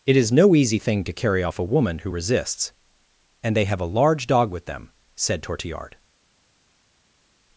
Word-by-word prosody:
It 135 0 +5
is 120 -4 +3
no 170 +7 +7
easy 120 -7 +3
thing 105 -4 -2
to 90 - -8
carry 95 +1 -1
off 85 0 -5
a 90 - -4
woman 85 -2 +1
who 95 - -8
resists." 85 -1 -2 0.7
"And 115 -1 -1
they 110 -2 +2
have 100 -2 -4
a 85 +5 -5
large 145 0 +2
dog 120 -5 +3
with 90 -1 -10
them," - - -13 0.2
said - - -2
Tortillard. - - -9
105 Hz, 175 wpm, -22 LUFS, 90-130 Hz, 0.7 s, no